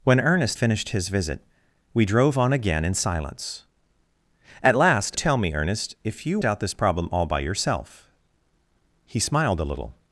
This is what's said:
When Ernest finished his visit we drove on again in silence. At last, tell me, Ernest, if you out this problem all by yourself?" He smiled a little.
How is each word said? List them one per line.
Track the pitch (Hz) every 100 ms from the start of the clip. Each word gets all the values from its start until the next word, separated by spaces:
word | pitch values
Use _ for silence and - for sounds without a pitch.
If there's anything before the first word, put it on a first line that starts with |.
When | - 127
Ernest | 131 180 120
finished | - 117 110 -
his | 104 90
visit | 98 80 65 _ _ _ _ _
we | 120
drove | 101 113 143 131
on | 123
again | 139 104 78
in | 85
silence. | 95 - 85 71 - - - _ _ _ _ _ _ _ _ - -
At | 131
last, | 123 175 117 -
tell | - 170 131
me, | 90
Ernest, | 76 78 - - -
if | 107 -
you | 151 208
out | 127 104
this | 101
problem | - 104 85 85
all | 90 80
by | 73
yourself?" | 71 101 - 92 - - _ _ _ _ _ _ _ _ _ _
He | _ 117
smiled | - 147 147 92
a | 73
little. | 65 57 - _